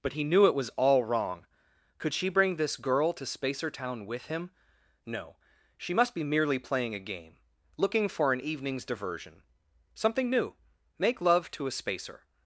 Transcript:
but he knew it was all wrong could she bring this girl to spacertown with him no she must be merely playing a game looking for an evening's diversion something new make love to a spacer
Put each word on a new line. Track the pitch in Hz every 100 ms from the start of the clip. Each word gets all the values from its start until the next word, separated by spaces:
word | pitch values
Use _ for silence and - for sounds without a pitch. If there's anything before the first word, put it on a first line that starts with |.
but | 135
he | 151
knew | 147 180
it | 196
was | 139 123
all | - 131 135
wrong | 113 117 98 87 78 _ _ _ _ _
could | 156
she | - 185
bring | 185 190
this | 160 151 -
girl | 131 131 160
to | -
spacertown | 135 - 135 143 160 - 127 120
with | 101 120
him | - 160 180 _ _ _ _ _
no | - 113 80 - _ _ _ _
she | -
must | 180 240
be | 175
merely | 147 151 151 135
playing | - 131 120
a | 104
game | 98 92 80 - _ _ _ -
looking | 190 226 208
for | - 143
an | 127
evening's | 143 151 135 131
diversion | - 113 98 85 - 80 _ _ _ _ _
something | - 220 226 247
new | 247 127 - _ _ _ _
make | 196 254
love | 175 175 165
to | - 135
a |
spacer | - - 92 - - _ _